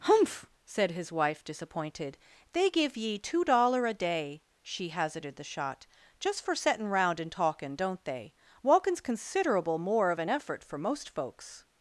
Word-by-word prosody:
"Humph!" 400 -1 +5 0.2
said 200 -3 +1
his 170 -1 -7
wife, 150 -2 +1
disappointed. 155 -2 -7 0.4
"They 375 +3 +4
give 300 -7 +2
ye 220 -2 -2
two 335 - +1
dollar 250 -4 +5
a 230 - +1
day" 165 -6 -2 0.2
she 180 -3 -5
hazarded 160 -4 -4
the 145 - -13
shot 140 -2 -6 0.3
"just 395 +2 -1
for 360 - -1
settin' 250 -9 +2
round 185 -4 +3
and 165 0 -6
talkin', 155 -6 -1
don't 185 +2 -3
they? 125 -5 -7 0.3
Walkin's 350 +6 +5
considerable 205 - +1
more 195 +2 +3
of 170 -1 -1
an 165 +5 -2
effort 280 +4 -2
for - - -10
most 285 +1 -3
folks." - - -9
185 Hz, 170 wpm, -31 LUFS, 160-265 Hz, 0.4 s, Humph